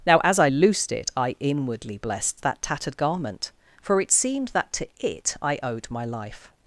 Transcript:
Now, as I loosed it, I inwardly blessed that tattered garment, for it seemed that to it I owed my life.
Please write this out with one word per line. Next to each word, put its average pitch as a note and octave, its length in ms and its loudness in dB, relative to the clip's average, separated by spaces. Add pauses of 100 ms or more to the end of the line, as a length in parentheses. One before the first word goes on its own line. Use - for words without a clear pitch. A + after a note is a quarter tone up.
Now, E3 180 8
as F#3+ 160 4
I D3+ 100 8
loosed E3 440 4
it, - 260 -6
I B2+ 220 0
inwardly C3 580 -4
blessed - 440 -6
that - 200 -2
tattered - 340 -6
garment, D3 560 -4 (300)
for G3 180 2
it - 140 0
seemed C4 360 0
that - 240 -2
to - 140 -6 (120)
it - 420 -4
I D3 220 0
owed A#2 260 -6
my A#2+ 160 -6
life. A2 460 -10 (140)